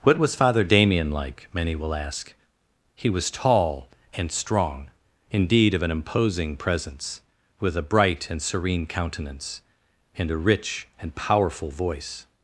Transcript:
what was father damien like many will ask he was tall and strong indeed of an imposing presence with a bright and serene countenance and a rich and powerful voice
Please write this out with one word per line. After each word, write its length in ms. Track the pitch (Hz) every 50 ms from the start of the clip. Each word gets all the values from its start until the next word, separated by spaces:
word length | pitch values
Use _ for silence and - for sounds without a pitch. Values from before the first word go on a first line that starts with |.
| -
what 160 | 139 156
was 160 | - 156 139 -
father 300 | - 135 127 113 113 101
damien 480 | 85 104 101 104 101 92 85 78 73
like 380 | 73 73 69 67 67 - - _
many 240 | - 90 85 82 80
will 180 | 78 78 80 78
ask 400 | 76 73 76 - - - - - _ _ _ _ _ _ _ _ _ _ _ _
he 140 | - - 123
was 200 | 92 90 - -
tall 600 | - - - 131 123 104 87 80 73 67 - _ _ _ _ _ -
and 180 | - 90 82
strong 600 | - - - - 110 104 90 78 69 67 67 - _ _ _ _ _ _ _ _
indeed 440 | - 104 95 82 113 117 110 107 92
of 100 | 85 87
an 80 | 82
imposing 640 | 82 80 78 - - 117 117 110 90 87 82 78 73
presence 640 | 69 - 95 87 80 - - 69 67 - - - - _ _ _ _ _ _ _ _
with 160 | 101 92 80
a 60 | 87
bright 480 | 80 76 107 107 101 92 85 - - -
and 120 | 87 80
serene 440 | - - - 92 85 92 90 87 82
countenance 720 | 78 - 92 87 78 - - 78 69 69 69 - - - - _ _ _ _ _ _ _ _ _ _ _
and 140 | - 90 80
a 60 | 80
rich 500 | 80 80 104 104 98 - - - - - _ _ -
and 120 | - 82 -
powerful 540 | - - - 104 104 98 85 - - 82 76
voice 580 | 69 80 90 87 78 71 - - - - - _ _ _